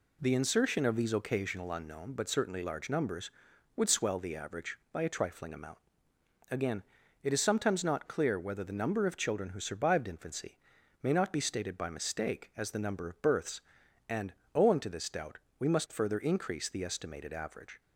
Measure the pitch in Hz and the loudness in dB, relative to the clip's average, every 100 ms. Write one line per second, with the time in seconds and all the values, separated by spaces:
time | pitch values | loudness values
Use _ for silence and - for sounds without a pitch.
0 | _ _ 131 127 131 226 262 - 127 113 | _ _ 2 2 4 4 4 4 2 2
1 | 113 110 - 104 95 95 90 82 80 78 | 2 2 2 0 0 -4 -4 -6 -6 -10
2 | 95 123 107 - 113 92 90 78 - 147 | -8 -6 -2 0 0 -4 -4 -6 -2 -2
3 | 127 85 - _ - _ _ - 226 - | -2 -4 -10 _ -20 _ _ -2 2 4
4 | 110 92 92 78 76 85 - - _ 80 | 2 0 -4 -6 -8 -8 -10 -12 _ -4
5 | 82 - 90 - 82 76 76 82 _ _ | -2 0 -2 -2 -10 -10 -12 -16 _ _
6 | _ _ _ _ _ 131 131 107 - _ | _ _ _ _ _ 0 0 -2 -6 _
7 | _ _ 139 139 - 214 220 185 170 143 | _ _ 0 4 4 4 4 4 2 0
8 | - - 143 95 92 101 95 101 120 208 | -2 2 2 2 -2 -4 -4 0 0 2
9 | 196 - - 104 95 95 - 101 151 180 | 0 0 -2 0 -4 -6 -6 0 4 4
10 | 107 82 - - - _ _ _ _ _ | 2 -8 -10 -10 -10 _ _ _ _ _
11 | 127 165 190 151 - 113 101 90 85 78 | 2 2 2 0 -2 -2 -4 -4 -6 -4
12 | - - 110 90 - - 107 107 104 95 | -4 -2 -2 -2 -8 -8 -4 -2 -2 -2
13 | 87 - 151 110 - - _ _ _ _ | -6 0 2 4 0 -12 _ _ _ _
14 | - 113 98 - _ 147 175 160 104 85 | -6 -4 -4 -8 _ 6 6 6 0 -6
15 | - 87 78 - _ _ 139 165 - - | -6 -6 -8 -12 _ _ 2 2 2 0
16 | 107 104 143 185 - 82 - 95 90 - | 2 2 2 0 -2 -4 -4 -4 -4 -4
17 | 82 73 73 78 78 - - - _ | -6 -8 -8 -6 -6 -10 -18 -20 _